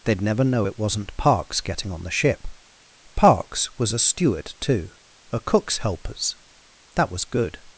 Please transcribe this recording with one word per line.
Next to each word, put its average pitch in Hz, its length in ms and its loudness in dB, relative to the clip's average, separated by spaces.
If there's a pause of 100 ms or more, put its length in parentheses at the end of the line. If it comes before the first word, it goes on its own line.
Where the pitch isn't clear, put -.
They'd 101 180 0
never 107 220 2
know 123 240 2
it 95 140 -4
wasn't 104 380 -4
Parks 107 440 2
getting 95 300 -6
on 85 120 -8
the 87 80 -8
ship. - 360 0 (680)
Parks - 640 2
was 110 160 0
a 117 60 -4
steward, - 600 0
too. 104 300 0 (400)
A 117 80 -2
cook's - 400 0
helpers. - 580 -4 (580)
That 165 160 2
was 90 140 -6
good. 120 340 -2 (180)